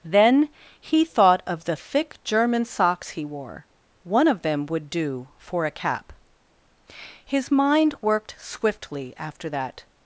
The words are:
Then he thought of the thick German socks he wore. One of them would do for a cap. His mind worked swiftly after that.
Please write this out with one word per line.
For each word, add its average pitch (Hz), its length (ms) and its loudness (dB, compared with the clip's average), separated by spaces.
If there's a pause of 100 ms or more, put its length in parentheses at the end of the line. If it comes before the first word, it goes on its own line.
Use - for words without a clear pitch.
Then 226 460 4 (300)
he 320 260 2
thought 185 400 4
of 170 200 -6
the 165 100 -2
thick - 480 -4
German 233 420 0
socks 180 460 -2
he 156 140 -8
wore. 143 420 -12 (360)
One 226 240 2
of 226 140 0
them 147 240 -2
would 151 240 -6
do 139 480 -4
for 170 280 -4
a 151 60 -4
cap. - 420 -6 (1080)
His 269 280 -4
mind 294 500 2
worked 214 360 -2
swiftly - 800 -6
after 156 320 -10
that. 135 360 -6 (200)